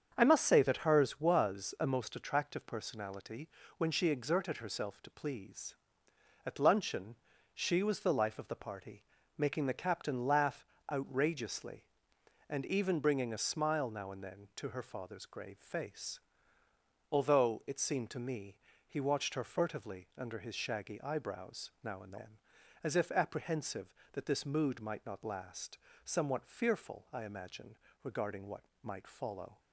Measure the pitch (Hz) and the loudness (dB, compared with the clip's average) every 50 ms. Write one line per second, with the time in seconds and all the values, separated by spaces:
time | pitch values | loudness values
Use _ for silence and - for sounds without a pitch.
0 | _ _ - - 247 262 320 - - - - 151 131 - 127 - - 160 156 151 | _ _ 4 6 8 8 8 6 8 8 8 8 8 6 2 2 4 6 6 6
1 | 139 120 - - 151 170 180 160 113 98 98 101 95 - - - 165 139 135 127 | 6 4 0 0 2 4 6 6 4 2 0 -4 -8 -10 -2 -2 0 2 2 0
2 | 113 - - - - - - 147 143 _ - 135 - - - 110 - - - 107 | -2 -4 -10 -10 -6 0 0 0 0 _ -10 -10 -8 -6 -6 -6 -6 -8 -8 -8
3 | 104 98 98 98 - - 110 123 156 _ - - - - - _ 165 165 156 - | -8 -8 -8 -10 -10 -8 -10 -10 -10 _ -16 -20 -20 -20 -4 _ 0 0 2 2
4 | 185 165 147 127 117 131 165 190 - - 147 - 113 101 - - 110 101 - - | 2 2 2 2 0 0 0 0 2 -2 -6 -6 -6 -6 -4 -2 -4 -4 -4 -10
5 | - - _ - - 151 135 107 95 - - - - - - _ _ _ _ _ | -20 -18 _ -6 -6 -4 -4 -4 -8 -12 -14 -12 -12 -12 -14 _ _ _ _ _
6 | _ _ _ _ _ _ _ _ _ 127 - - 139 160 196 214 - - - 101 | _ _ _ _ _ _ _ _ _ -8 -2 6 8 8 8 8 2 -2 -4 -4
7 | 95 107 117 _ _ _ _ _ _ _ _ - - - 175 180 202 214 202 - | -6 -8 -14 _ _ _ _ _ _ _ _ -8 -2 2 2 2 2 2 0 2
8 | - 196 151 123 107 110 - - 113 - 117 - - - 101 95 - - 110 104 | 2 2 4 4 4 2 2 -6 -6 -6 -6 -6 -6 -10 -10 -8 -10 -14 -16 -16
9 | _ _ _ _ _ _ _ - 143 143 - 165 143 131 123 - - 185 175 - | _ _ _ _ _ _ _ 0 0 2 2 2 0 0 0 0 0 0 0 0
10 | - 151 131 123 120 135 143 147 147 143 - - - _ _ _ _ - 151 139 | 0 -4 -2 0 2 4 6 6 6 4 0 -4 -20 _ _ _ _ -4 -2 -2
11 | 135 - 131 131 143 165 165 135 117 98 - - - 107 101 110 _ _ _ _ | -2 -2 0 2 2 2 0 -4 -6 -6 -6 -8 -8 -10 -12 -12 _ _ _ _
12 | _ _ _ _ _ - _ _ _ _ 147 139 135 - 190 196 196 185 180 156 | _ _ _ _ _ -20 _ _ _ _ -4 -4 -2 0 0 2 2 2 2 4
13 | 127 151 143 135 127 117 110 104 - - - 151 151 156 156 156 139 117 110 107 | 4 4 4 4 0 -2 -2 -4 -4 -4 0 0 2 2 2 2 0 -2 -2 -6
14 | 98 95 98 98 95 98 95 101 101 98 _ - - 123 104 127 120 - - 104 | -6 -6 -8 -8 -8 -10 -10 -12 -16 -16 _ -8 -8 -6 -4 -6 -8 -6 -8 -8
15 | 92 92 101 90 - - - - 98 98 98 _ - - - 170 131 95 _ - | -8 -8 -10 -14 -14 -12 -10 -10 -10 -10 -12 _ -14 -8 -6 -6 -6 -6 _ -10
16 | - - - - _ _ _ _ _ _ _ _ _ _ _ _ _ _ _ _ | -10 -10 -10 -12 _ _ _ _ _ _ _ _ _ _ _ _ _ _ _ _
17 | _ _ 151 143 131 135 147 139 123 117 110 - - - - - - - 151 131 | _ _ 0 2 4 6 6 6 6 4 2 -2 -6 -8 -6 -4 -2 -2 -2 -2
18 | 117 - - 131 120 131 131 107 98 101 95 _ _ - - _ _ _ - 151 | -2 -4 -6 -6 -6 -4 -6 -6 -8 -12 -16 _ _ -20 -20 _ _ _ -4 -2
19 | 135 139 143 139 - - - 135 117 - - - 170 165 - 131 98 110 95 92 | 2 2 2 2 0 -2 -4 -4 -6 -4 0 0 0 0 -2 -8 -8 -8 -10 -10
20 | 90 _ _ - 131 117 117 104 95 117 104 - - - 117 104 98 - 107 - | -12 _ _ -8 -8 -6 -6 -8 -8 -8 -6 -6 -4 -2 -4 -4 -4 -8 -10 -8
21 | - 139 156 151 - 104 95 95 92 - - - - - _ _ - 113 98 95 | -6 -4 -4 -2 -2 -4 -6 -6 -10 -12 -10 -12 -12 -12 _ _ -8 -8 -8 -6
22 | 98 95 95 107 110 107 110 - _ _ _ - - - - - - 156 139 175 | -10 -12 -12 -12 -12 -14 -18 -20 _ _ _ -20 -20 -20 -20 -6 -4 2 2 2
23 | 160 - - 185 160 - - 160 - - 165 156 143 - - 107 92 - - _ | 2 4 2 2 2 2 -2 -6 -2 0 -2 -2 -2 -4 -6 -6 -8 -10 -18 _
24 | - _ - 139 - - 143 - - 143 139 156 156 139 123 113 110 110 107 104 | -20 _ -8 -6 -2 0 -2 0 0 0 2 2 2 2 0 -2 -4 -6 -6 -6
25 | _ 117 98 - - 113 101 92 92 90 - - - - - _ _ - - - | _ -8 -10 -6 -4 -4 -4 -4 -8 -12 -12 -14 -14 -14 -14 _ _ -20 -20 -18
26 | _ - - 175 156 143 131 - - - - - 233 233 214 - - - 107 104 | _ -4 -2 0 0 0 0 -2 -4 -10 -6 0 2 2 2 0 -2 -14 -14 -14
27 | - _ - 127 110 104 104 98 90 92 - - - 110 110 _ _ - _ _ | -12 _ -8 -6 -6 -6 -6 -8 -8 -10 -12 -14 -16 -16 -20 _ _ -20 _ _
28 | - 135 101 127 107 104 101 98 98 101 101 - _ _ _ _ - - 98 95 | -12 -6 -2 -2 -2 -2 -4 -6 -8 -8 -10 -10 _ _ _ _ -8 -8 -8 -8
29 | - - - - 135 113 104 95 92 98 107 _ _ _ | -10 -16 -10 -6 -6 -4 -4 -6 -10 -12 -14 _ _ _